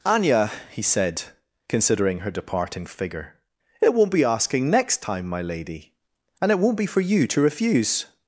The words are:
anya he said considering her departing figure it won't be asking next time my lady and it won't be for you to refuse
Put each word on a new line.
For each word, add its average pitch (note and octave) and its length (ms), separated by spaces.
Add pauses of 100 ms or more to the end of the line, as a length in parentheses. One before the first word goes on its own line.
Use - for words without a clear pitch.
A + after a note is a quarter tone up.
anya D#3+ 480 (200)
he - 100
said F#2 420 (440)
considering G2+ 540
her G2 100
departing F2 540
figure E2 500 (460)
it G4+ 120
won't G#3+ 200
be E3+ 100
asking B2+ 480
next B3+ 300
time F#2 260
my F2 140
lady E2 520 (480)
and G3 120
it F#3+ 60
won't G#3+ 180
be G#3 100
for G3 140
you F#3 260
to - 140
refuse D3 640 (220)